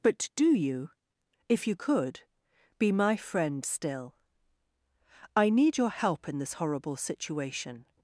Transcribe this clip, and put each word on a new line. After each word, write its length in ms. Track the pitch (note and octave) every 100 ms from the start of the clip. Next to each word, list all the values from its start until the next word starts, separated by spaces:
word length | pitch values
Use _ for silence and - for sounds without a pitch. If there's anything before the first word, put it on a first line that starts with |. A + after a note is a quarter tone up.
But 280 | A#3 - -
do 200 | - D#4+
you, 360 | C4 C#3 C3 C#3 _ _ _ _ _ _
if 200 | A#3 A3+
you 80 |
could, 460 | G3 - C4+ C3 - _ _ _ _ _ _
be 140 | G#3+
my 260 | G3 G3+ G#3+
friend 480 | - G3 D3+ C#3
still. 500 | - - D#3 C3+ B2+ _ _ _ _ _ _ _ _ _ _ - -
I 140 | - G#3+
need 280 | A3+ D4+ C#4+
your 120 | A#3+
help 400 | - G#3 D#3+ -
in 100 | C#3+
this 140 | C3+
horrible 420 | - D#3 D3 D3+
situation. 880 | C3+ - D3+ - D3+ C3+ - C3 A#2+ B2 _